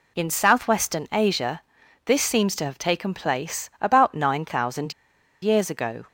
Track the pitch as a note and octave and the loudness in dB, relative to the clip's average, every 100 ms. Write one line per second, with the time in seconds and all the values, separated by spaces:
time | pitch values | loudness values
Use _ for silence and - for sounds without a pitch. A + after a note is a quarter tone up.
0 | _ - E3 - G3+ B3 - G#3+ - D#3+ | _ -6 -4 2 4 4 2 0 0 -6
1 | D3 G#3 G#3 - B2 E3 _ _ _ _ | -4 0 0 0 -4 -6 _ _ _ _
2 | - C#4 - A#3 G3+ - D3 C#3 E3+ F3 | 0 0 2 2 2 0 -6 -4 -2 -2
3 | G3 F#3 D#3+ C3 D#3+ - - _ G3+ B3+ | -4 -4 -2 -4 -4 -8 -10 _ 4 4
4 | C4+ D#3 C#3+ C#3 D#3+ C3+ A#2+ C3+ D3+ - | 4 2 0 0 -2 -2 -2 -4 -8 -10
5 | _ _ _ _ G3+ G#3+ F#3+ D3 A#2+ A#2 | _ _ _ _ 0 2 0 -4 -6 -6
6 | - | -14